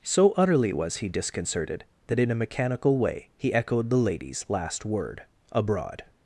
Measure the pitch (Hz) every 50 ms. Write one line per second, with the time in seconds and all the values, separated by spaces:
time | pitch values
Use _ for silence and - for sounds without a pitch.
0 | _ - - 185 190 202 - - 185 185 170 139 120 101 90 71 80 85 - -
1 | 110 95 85 95 87 - - 98 85 - - 87 80 - 82 - - _ _ _
2 | _ - 120 120 123 117 117 117 113 - - - 127 127 127 120 - 143 139 131
3 | 113 90 - 87 - _ _ _ - 135 - 117 117 - 120 117 113 117 127 127
4 | 120 101 85 - - 67 64 - - - 101 92 85 80 - - - 107 107 101
5 | 80 57 - - - _ _ _ _ _ - 120 107 104 104 90 - 50 - -
6 | - _ _ _ _